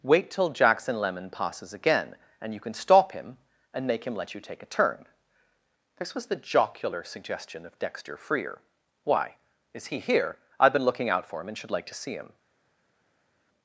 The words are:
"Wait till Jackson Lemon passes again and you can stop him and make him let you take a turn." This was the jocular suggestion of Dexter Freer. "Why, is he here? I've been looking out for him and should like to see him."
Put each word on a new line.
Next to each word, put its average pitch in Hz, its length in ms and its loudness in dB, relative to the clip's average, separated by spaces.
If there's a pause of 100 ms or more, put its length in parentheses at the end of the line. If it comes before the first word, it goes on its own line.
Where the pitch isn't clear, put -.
"Wait 165 280 6
till 180 180 0
Jackson 120 500 4
Lemon 92 300 -2
passes 92 440 -6
again 104 420 0 (260)
and 110 120 -8
you 104 60 -10
can 113 140 -8
stop 190 380 6
him 98 260 -12 (360)
and 131 120 -4
make 117 200 -2
him 123 100 -6
let 90 180 -8
you 101 80 -12
take - 220 -16
a - 40 -16
turn." - 400 0 (880)
This - 180 -10
was 233 100 -8
the 202 100 -2
jocular 107 680 0
suggestion 87 640 -10
of - 120 -18
Dexter - 400 -8
Freer. 90 440 -6 (420)
"Why, 95 320 -2 (380)
is - 140 -12
he 131 120 -6
here? 87 380 0 (220)
I've 131 140 8
been 131 120 2
looking 120 240 0
out 90 160 0
for 80 160 -10
him 92 60 -10
and 110 100 -10
should 107 140 -8
like 90 160 -2
to - 60 -14
see - 200 -10
him." 73 180 -12 (1300)